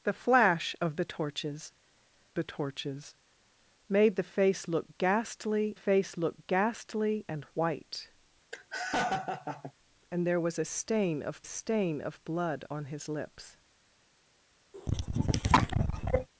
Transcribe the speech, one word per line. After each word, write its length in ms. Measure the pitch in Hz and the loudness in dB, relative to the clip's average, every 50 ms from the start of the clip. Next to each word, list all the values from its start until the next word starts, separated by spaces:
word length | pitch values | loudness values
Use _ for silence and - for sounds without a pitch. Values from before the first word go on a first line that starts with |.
| _ | _
The 100 | 208 190 | -2 -2
flash 600 | - - 240 247 254 226 190 170 165 - - - - | -2 2 4 6 8 8 6 4 2 0 -6 -2 -2
of 140 | 175 165 147 | -2 -2 0
the 100 | 165 175 | -2 -4
torches 680 | - - - 156 147 143 - - 151 143 151 - - _ _ _ _ _ _ _ _ _ _ _ _ _ | -4 -2 -4 -4 -4 -4 -4 -6 -6 -8 -8 -12 -16 _ _ _ _ _ _ _ _ _ _ _ _ _
the 100 | 170 160 | -4 -4
torches 720 | - - - 147 139 135 - - 147 135 139 147 - - _ _ _ _ _ _ _ _ _ _ _ _ _ _ | -4 -4 -4 -4 -4 -4 -6 -6 -6 -6 -8 -12 -16 -20 _ _ _ _ _ _ _ _ _ _ _ _ _ _
made 280 | _ 190 202 214 220 190 | _ 6 6 6 6 6
the 80 | 196 175 | 2 -4
face 440 | - - - 196 190 185 - - | -2 2 4 4 4 4 2 -2
look 300 | - 165 156 - - - | -2 -2 -2 -2 -4 -4
ghastly 800 | _ 185 180 196 226 226 - - _ - 220 214 214 214 214 202 | _ 2 2 4 2 0 -4 -10 _ -4 -2 0 0 0 -2 -4
face 440 | - - 208 196 196 190 - - | -4 2 4 4 4 4 0 -4
look 300 | 175 165 156 - - - | -2 -2 -2 -2 -4 -4
ghastly 800 | - 185 185 202 233 214 - - - - 214 214 214 214 214 - | 0 2 2 2 2 -2 -6 -12 -6 -4 -2 0 0 0 -2 -4
and 180 | - 156 147 135 - _ | -6 -6 -6 -8 -6 _
white, 560 | 160 165 165 151 - - _ - - - - _ _ _ _ _ _ _ _ - - - _ - - - - - - - - 196 - - - 190 - - 147 143 - - 139 _ _ _ _ _ _ _ _ | 0 0 0 0 -4 -8 _ -14 -14 -14 -16 _ _ _ _ _ _ _ _ -18 -18 -14 _ -8 -8 -4 -2 -2 0 0 0 0 -2 -2 -6 -8 -8 -8 -10 -10 -10 -12 -16 _ _ _ _ _ _ _ _
and 160 | 180 175 175 | -2 0 2
there 140 | 175 175 175 | 2 2 2
was 180 | 165 170 165 - | 2 0 0 -2
a 60 | 156 | -4
stain 580 | - - - - - 220 220 202 175 156 143 101 | -4 -4 -8 -2 0 2 2 2 2 0 0 -2
of 220 | - 151 - - | -6 -8 -8 -14
stain 580 | - - - - - 226 214 196 175 156 139 | -12 -12 -8 -4 0 0 2 2 0 0 -2
of 220 | - 143 - - _ | -4 -8 -10 -8 _
blood 400 | - 160 175 175 165 147 135 - - | -4 -2 -2 0 -2 -2 -4 -6 -8
on 140 | 143 151 147 | -8 -8 -6
his 240 | 131 160 - - - | -8 -8 -10 -6 -6
lips. 480 | 151 151 110 - _ - - - - _ _ _ _ _ _ _ _ _ _ _ _ _ _ _ _ _ _ _ _ _ _ _ - - - - - - - - - - - - - - - - - - - - - - - - - - - - 262 254 254 - _ | -4 -6 -6 -8 _ -20 -20 -20 -20 _ _ _ _ _ _ _ _ _ _ _ _ _ _ _ _ _ _ _ _ _ _ _ -20 -8 -2 -2 0 0 -2 -4 -2 -2 0 0 0 0 4 6 6 6 6 2 0 0 0 0 -2 -4 -2 -2 -2 -2 -2 -4 _